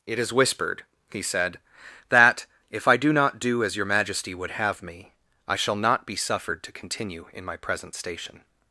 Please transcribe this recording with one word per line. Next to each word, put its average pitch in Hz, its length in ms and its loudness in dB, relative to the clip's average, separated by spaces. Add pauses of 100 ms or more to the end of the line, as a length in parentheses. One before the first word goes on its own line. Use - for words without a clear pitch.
"It 92 100 -4
is 117 160 -2
whispered," 117 500 2 (280)
he 101 100 -8
said, 90 380 -2 (500)
"that, 120 360 8 (240)
if 104 180 -2
I 123 80 8
do 143 160 2
not 143 280 2
do 120 240 0
as 98 120 -2
your 101 100 -2
Majesty 101 480 -2
would 90 180 -8
have 104 300 -2
me, 85 320 -18 (340)
I 98 80 0
shall 104 220 0
not 113 300 2
be 101 100 -8
suffered 90 460 -4
to - 100 -16
continue 85 600 -10
in 92 120 -14
my 87 120 -8
present 90 400 -8
station." - 460 -10 (300)